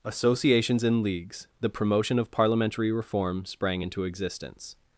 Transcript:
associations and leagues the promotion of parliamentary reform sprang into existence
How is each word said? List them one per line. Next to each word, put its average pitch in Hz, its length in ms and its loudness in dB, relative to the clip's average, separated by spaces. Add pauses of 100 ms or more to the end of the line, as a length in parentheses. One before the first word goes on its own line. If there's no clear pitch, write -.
associations 120 800 2
and 117 200 2
leagues 92 440 -6 (120)
the 113 100 -2
promotion 107 480 0
of 117 140 -2
parliamentary 110 600 2
reform 95 540 -2
sprang 92 380 -4
into 90 240 -4
existence 90 720 -10 (200)